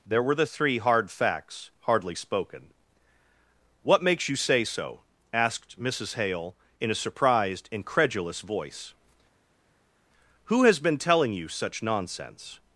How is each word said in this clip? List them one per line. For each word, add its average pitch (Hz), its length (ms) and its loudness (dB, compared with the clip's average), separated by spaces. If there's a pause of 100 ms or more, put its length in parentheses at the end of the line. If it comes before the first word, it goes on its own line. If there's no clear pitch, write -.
There 113 180 2
were 139 120 2
the 156 100 2
three 143 340 0
hard 110 320 2
facts - 640 -4 (100)
hardly 92 320 0
spoken. 80 580 -8 (1080)
"What 175 200 4
makes 180 280 0
you 139 60 -2
say 123 280 2
so?" 69 380 -8 (320)
asked - 440 -2
Missus 120 360 -6
Hale, 92 420 -4 (240)
in 117 100 -2
a 107 120 -2
surprised, 110 680 0
incredulous 104 720 -2
voice. - 540 -8 (1500)
"Who 254 180 4
has 202 160 8
been 151 180 2
telling 165 340 4
you 87 160 -4
such - 360 -6
nonsense?" 90 760 -6 (160)